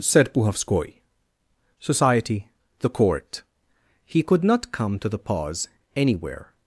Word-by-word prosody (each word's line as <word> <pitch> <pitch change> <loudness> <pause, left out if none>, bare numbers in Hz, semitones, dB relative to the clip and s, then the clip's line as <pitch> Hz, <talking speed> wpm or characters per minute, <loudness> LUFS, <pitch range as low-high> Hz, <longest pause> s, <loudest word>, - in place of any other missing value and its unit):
Serpuhovskoy? 105 -3 +3 0.8
Society? 115 -4 +2 0.3
The - - 0
court?" - - 0 0.6
He 160 +8 +1
could 185 -1 +3
not 235 +4 +2
come 105 - -3
to 110 - -3
the 105 -1 -5
pause 80 -1 -4 0.3
anywhere. 135 - -2
110 Hz, 110 wpm, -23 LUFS, 100-155 Hz, 0.8 s, Serpuhovskoy